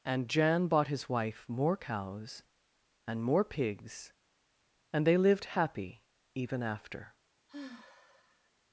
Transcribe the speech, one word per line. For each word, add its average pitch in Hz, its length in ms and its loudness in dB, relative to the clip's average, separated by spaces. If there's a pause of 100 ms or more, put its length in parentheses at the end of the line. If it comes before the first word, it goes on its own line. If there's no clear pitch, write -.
And 127 260 -2
Jan 160 380 4
bought 156 200 4
his 139 200 -4
wife 110 400 -2
more 139 300 0
cows, 104 680 -6 (600)
and 113 180 -4
more 147 200 2
pigs, 113 680 -6 (800)
and 151 140 2
they 170 120 6
lived 196 360 4
happy 113 540 -4 (260)
even 127 300 -4
after. - 500 -8 (1600)